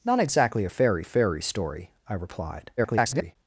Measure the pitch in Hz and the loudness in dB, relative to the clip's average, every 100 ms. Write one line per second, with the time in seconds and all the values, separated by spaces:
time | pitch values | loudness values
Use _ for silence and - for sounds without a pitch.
0 | 233 247 165 151 120 113 92 - 127 90 | 0 0 2 4 4 2 -4 2 2 2
1 | 87 123 107 78 - - 80 80 90 _ | 0 2 2 0 -4 -4 -4 -6 -14 _
2 | - 101 87 - 82 80 - - 113 120 | -8 -8 -6 -8 -8 -8 -8 -4 0 2
3 | 117 127 - _ | 2 0 -6 _